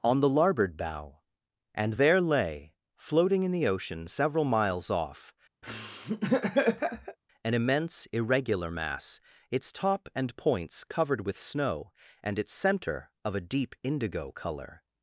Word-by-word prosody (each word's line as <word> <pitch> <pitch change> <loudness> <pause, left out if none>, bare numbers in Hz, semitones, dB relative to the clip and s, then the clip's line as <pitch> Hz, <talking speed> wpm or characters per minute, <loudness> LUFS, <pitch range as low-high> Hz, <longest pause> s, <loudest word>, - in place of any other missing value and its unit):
"On 120 +4 +5
the 140 0 +6
larboard 150 - +4
bow." 75 -3 -7 0.6
And 105 +1 0
there 155 +10 +7
lay, 80 - 0 0.2
floating 180 +5 +3
in 185 - 0
the 175 -4 +1
ocean, 85 -3 -3
several 150 - +1
miles 105 - +1
off, - - -3 2.1
an 115 +1 +1
immense, 135 +8 +1
irregular 115 -6 +1
mass, 80 -1 -4 0.3
its 130 +2 -2
top 195 0 -1
and 130 -3 -3
points 85 -4 0
covered 140 -10 -1
with 100 -3 -5
snow, - - -2 0.3
and 105 0 -4
its 105 - -2
center 195 0 0
of 105 -2 -2
a 90 -3 -5
deep 135 +2 -2
indigo 130 - -3
color. - - -9
120 Hz, 130 wpm, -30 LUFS, 95-150 Hz, 2.1 s, there